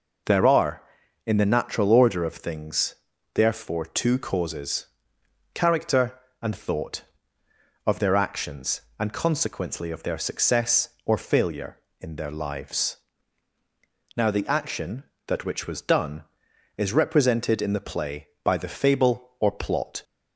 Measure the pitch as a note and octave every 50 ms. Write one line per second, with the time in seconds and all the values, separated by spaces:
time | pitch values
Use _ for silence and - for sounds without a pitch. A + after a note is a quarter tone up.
0 | _ _ _ _ _ - G#2 F#2+ G2+ B2+ C#3 B2+ F2 D2 D2 - _ _ _ _
1 | _ _ _ _ _ A2+ G#2+ G#2 G#2 G2 A2+ B2 - - - - G#2 G2+ A2 B2
2 | B2+ A#2 F#2 F2+ E2+ D#2+ - - - F2 D#2+ D#2 D2+ D#2 - - - - - _
3 | _ _ _ _ _ _ _ - A2 A2+ A2 - - - F2 E2 D#2+ - _ -
4 | - A#2+ B2 C3+ - - - F2+ F2 E2 E2 D2 C#2+ - - - - _ _ _
5 | _ _ _ _ _ _ _ _ _ _ _ - F3 E3+ E3+ D#3 - - - C3
6 | B2 A#2 - - _ _ _ _ - A2 G2+ - - - E2+ D2+ - - - -
7 | - _ _ _ _ _ _ _ _ _ _ _ _ _ _ _ _ G#2+ G2+ -
8 | G#2 F#2+ F#2+ G2+ G2+ - - - - D2+ C#2+ C2+ C2 - - - _ _ _ -
9 | G#2+ G#2 - - - E3 D#3+ - - G#2+ - - F#2 D#2 - - F2 E2+ E2 -
10 | - F2 E2 D#2 - F2 - - - - B2 A#2+ A#2 - - - - - _ _
11 | _ - A2 G2 - - - C3 G#2 F2 D#2 C#2+ C2+ - - _ _ _ _ _
12 | - D#2+ D#2 D2 D#2 C#2+ D2 D2+ D2+ D2 C#2+ C#2 C#2 - - - - - - _
13 | _ _ _ _ _ _ _ _ _ _ _ _ _ _ _ _ _ _ _ _
14 | _ _ - A#2+ A2+ A2 G2+ G#2 G2+ A#2+ C#3+ D#3 - - - - E2 E2 G#2+ C3+
15 | - _ _ _ _ - F#2 - - F#2 - - - - D#2+ - - - E3 C#3
16 | E2+ D2 D2 E2 - _ _ _ _ _ _ _ _ _ _ - G#2 F#2+ G#2 D3
17 | C#3+ - - D#3 B2 B2+ A#2 A#2 - - A2+ G2+ G#2 G2+ G2+ G2+ - - - E2+
18 | D#2 D2 D2 D2+ - _ _ _ _ - F#2 E2+ F2+ F2 - - - C#3 C#3 B2+
19 | C3 B2+ A#2+ A2+ - _ _ _ - G2+ - - - - F2 C#2+ - - - -
20 | - _ _ _ _ _ _